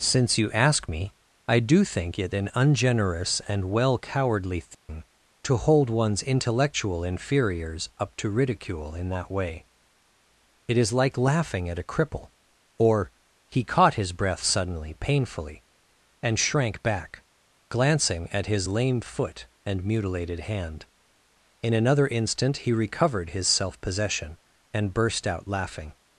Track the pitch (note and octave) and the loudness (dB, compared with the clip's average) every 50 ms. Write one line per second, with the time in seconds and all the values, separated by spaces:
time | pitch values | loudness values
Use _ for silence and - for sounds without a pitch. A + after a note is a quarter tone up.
0 | - - - C3 B2 A2+ - - G#2+ G#2 - G#2+ B2 D3+ D3 - - - E2+ D#2+ | 0 2 4 4 4 4 2 0 0 0 2 4 4 4 4 2 -2 -4 -6 -6
1 | - G2 _ _ _ _ _ _ _ - A#2 A#2+ A#2 A2 D3+ G3 G3+ - - G2 | -6 -8 _ _ _ _ _ _ _ 2 2 2 6 6 6 6 6 2 0 -4
2 | F2 E2+ - - F#2 F2 G2 G2+ G2 G2 - B2 C3 D3 D3 A2 B2 C3 B2 A2+ | -4 -2 -2 -4 -4 -2 -2 -2 -2 -2 0 4 4 4 4 4 4 2 2 2
3 | G2+ F#2 E2+ E2 F2+ - - - - - G#2 G2+ F#2+ F#2 G2+ A2+ B2+ C3+ B2+ A2 | 2 0 0 -2 -2 -2 -2 -2 -2 -2 -2 -2 -2 0 0 2 2 2 2 0
4 | - - - C#3+ C3+ B2+ A2 G2+ F#2 F#2 F2+ E2+ - _ - _ _ - D#2 D#2+ | -4 -4 -2 0 0 2 0 0 -2 -2 -4 -6 -6 _ -20 _ _ -14 -14 -14
5 | - _ _ _ _ _ _ _ - - C3+ A2+ - D#3 D#3 D3+ C#3 A#2 A2+ A2+ | -14 _ _ _ _ _ _ _ -2 0 0 2 4 4 4 6 4 2 2 2
6 | A2+ G#2+ G#2 F#2+ - C3+ C3 C3+ - A#2+ A2+ B2 C#3+ D3 - - - G#2 F2+ E2+ | 2 2 0 0 0 0 0 0 0 0 2 2 0 0 0 -4 -2 -2 -2 -2
7 | E2+ F2+ F2+ F2 - - C#3 C#3+ B2+ G2+ F2+ E2+ E2 D#2+ D#2+ E2 - - _ - | -2 -4 -4 -6 -4 0 0 2 2 2 -2 -4 -6 -8 -8 -8 -10 -12 _ -8
8 | G#2 - _ - - A2 G2+ A#2+ C#3 B2 A2 - - - F#2 D#2 D2+ D2+ D2+ E2+ | -8 -6 _ -6 -6 -2 0 0 0 0 -2 -6 -6 -8 -8 -8 -8 -8 -8 -6
9 | F#2 F#2 F#2 F2+ F2 - F#2+ G2 F#2+ E2+ D#2+ E2 - _ _ _ _ _ _ _ | -4 -4 -4 -4 -6 -4 -4 -2 -2 -4 -6 -10 -16 _ _ _ _ _ _ _
10 | _ _ _ _ _ _ _ _ _ _ _ _ _ - A#2 A#2+ A#2+ F#2+ A#2 B2+ | _ _ _ _ _ _ _ _ _ _ _ _ _ 0 2 4 4 4 2 2
11 | C3 C3+ - B2 B2 C3+ D3 E3+ D#3+ - - F#2+ F2+ F2 F2 F2 - - - - | 2 2 2 2 2 2 2 2 0 -2 -4 -4 -4 -4 -4 -6 -8 -4 -2 -2
12 | D#3 - - - - - _ _ _ _ _ _ _ _ _ - A2+ A2 A2 G#2 | 0 0 -2 -10 -10 -12 _ _ _ _ _ _ _ _ _ 4 4 4 6 4
13 | G2+ - _ _ _ _ _ _ _ _ - C3+ A#2 - - E3 F#3 E3 - - | 0 -2 _ _ _ _ _ _ _ _ -4 -2 -2 0 4 6 6 6 4 2
14 | G2+ F2+ F2 - G2+ F#2+ E2+ - - - - G#2 F2+ F2+ F2+ D#2+ D2+ D#2 D#2+ - | -4 -4 -2 -2 0 0 0 0 -2 0 0 0 0 -2 -4 -8 -8 -10 -10 -6
15 | - - C#3+ C#3+ B2+ - - - D#2+ D2+ D2+ - _ _ _ _ _ _ _ _ | -2 0 2 2 0 -2 -6 -10 -10 -10 -12 -16 _ _ _ _ _ _ _ _
16 | _ _ _ _ - A#2 A2+ G#2 - - - D3+ B2+ A2+ G2 - - A#2 G#2 F#2 | _ _ _ _ -2 0 0 2 0 2 2 2 0 0 -2 -2 -2 -2 -2 -2
17 | E2 - - - _ _ _ _ _ _ _ _ _ _ - A2+ B2+ C#3+ D#3+ D3 | -4 -10 -18 -20 _ _ _ _ _ _ _ _ _ _ 0 2 4 4 4 2
18 | - - F#2 E2+ E2+ - - G2+ F#2+ G2 G#2+ G2+ F#2 F#2 G2 A2+ B2 C3 B2+ A#2 | 2 0 0 -2 -4 -4 -4 -4 0 0 0 0 0 0 0 0 2 2 0 -2
19 | - - - - B2+ - - - - _ _ _ _ G#2+ G2 F#2+ F2+ G2+ A2 A2+ | -4 -6 -4 -4 -4 -4 -6 -14 -18 _ _ _ _ -4 -4 -2 0 0 0 0
20 | G2+ F#2+ F#2 F2+ E2+ E2+ F2 E2+ E2 - A2 G2+ F2 E2 D#2+ D#2 - _ _ _ | 0 -2 -2 -2 -4 -4 -6 -8 -6 -6 -4 -4 -4 -6 -8 -12 -14 _ _ _
21 | _ _ _ _ _ _ _ _ _ _ _ _ - A#2 A2+ A2 A2+ B2 D3 C#3+ | _ _ _ _ _ _ _ _ _ _ _ _ 0 2 4 4 4 4 6 4
22 | C#3 - A#2 A#2 A2+ G#2 - - B2+ C3+ C#3 - - B2+ A#2 A2+ A2 G2+ - - | 4 2 2 -2 -2 -2 -2 0 0 0 0 0 0 0 2 2 0 -2 0 0
23 | E3+ E3 B2 F#2+ E2+ E2 - F#2+ F2+ - - - G2 F#2 - _ - G#2 F#2 G2 | 0 0 0 -2 -6 -4 -6 -2 0 0 0 0 -2 -4 -6 _ -6 -4 -2 -2
24 | G#2+ G2 - - - D#2 E2 _ _ _ _ _ _ _ - G#2+ G#2 G2 F#2 A#2 | -2 -2 -4 -6 -8 -10 -14 _ _ _ _ _ _ _ -4 -2 -2 0 0 0
25 | A2 A2+ - - - G#2 F2+ - - G2 G2 F#2+ F#2 - - - D#2+ D2+ - _ | 0 0 0 -2 -4 -4 -4 -4 -4 -4 -4 -4 -4 -6 -8 -12 -14 -14 -16 _
26 | _ _ _ | _ _ _